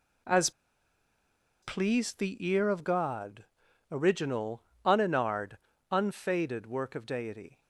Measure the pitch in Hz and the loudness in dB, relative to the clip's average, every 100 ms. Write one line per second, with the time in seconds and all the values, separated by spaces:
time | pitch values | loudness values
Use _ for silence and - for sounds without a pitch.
0 | _ _ - 185 - _ _ _ _ _ | _ _ 2 4 4 _ _ _ _ _
1 | _ _ _ _ _ _ - - 196 240 | _ _ _ _ _ _ -10 -2 2 2
2 | 220 - 196 - 175 190 208 185 160 180 | 0 -4 -4 -2 0 2 2 0 0 0
3 | 156 117 104 101 - _ _ _ _ 147 | 0 -4 -8 -14 -20 _ _ _ _ 2
4 | 165 190 147 120 107 117 _ _ - 208 | 2 2 -2 -2 -4 -8 _ _ 4 4
5 | 202 143 117 104 101 - _ _ _ 185 | 4 2 2 -2 -4 -12 _ _ _ 0
6 | 196 - - 180 156 117 110 131 127 147 | 0 -2 -2 0 -2 -4 -6 -6 -6 -8
7 | 117 127 113 104 92 - | -6 -6 -6 -10 -16 -20